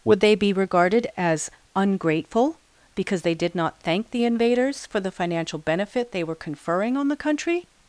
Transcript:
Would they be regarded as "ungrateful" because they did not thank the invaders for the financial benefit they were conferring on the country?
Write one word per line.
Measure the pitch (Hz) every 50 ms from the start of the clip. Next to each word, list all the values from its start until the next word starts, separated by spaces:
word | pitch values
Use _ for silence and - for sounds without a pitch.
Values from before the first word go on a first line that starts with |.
| _
Would | 220 214 196
they | - 214 214
be | - 208 202 190
regarded | 190 196 185 - 175 175 180 208 240 233 - -
as | - 180 170 160 151 - - - _ _ _ _
"ungrateful" | 190 196 196 196 185 - 165 156 160 151 _ - 226 254 302 330 _ _ _ _ _ _ _ _
because | - 185 - 202 170 -
they | 175 165
did | 160 170 175 170
not | 180 165 160 - _
thank | - 175 160 196 220 -
the | - 240 233
invaders | 233 233 226 233 233 240 247 254 269 277 - -
for | - - 208
the | 190 190
financial | - - 180 175 170 165 165 - - 156
benefit | - 156 160 180 202 208 - 254 240 240
they | - 185 165
were | 160 160
conferring | - - 160 147 - - - 170 185 208 240 254
on | 277 285
the | 277 294
country? | - - 302 302 294 - 339 339 349 349 _ _ _ _